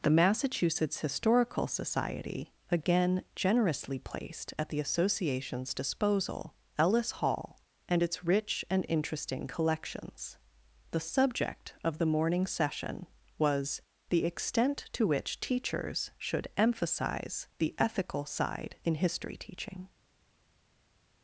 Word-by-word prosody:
The - - +5
Massachusetts 170 - +4
Historical 230 - +3
Society - - -3 0.2
again 180 +2 +3
generously 185 - +2
placed - - -8
at 155 - -2
the 150 - -1
Association's 140 -7 0
disposal 190 +3 0 0.2
Ellis 220 +9 +4
Hall - - -2 0.3
and 175 -1 +2
its 170 +1 0
rich 205 +5 +2
and 190 0 +2
interesting 155 -1 -2
collections. 160 -1 -3 0.5
The 165 - 0
subject 255 +9 0
of 165 -2 0
the 170 - +2
morning 165 +4 +3
session 150 -5 -2 0.3
was 140 -2 +1 0.3
"The 170 -2 +3
Extent 230 +10 +1
to - - +3
Which - - 0
Teachers 250 0 -1
Should - - -2
Emphasize 230 +2 +1
the - - 0
Ethical 185 -9 0
Side 145 - -3
in 165 - +3
History 175 +2 -1
Teaching." 190 -2 -9
175 Hz, 110 wpm, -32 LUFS, 155-205 Hz, 0.5 s, The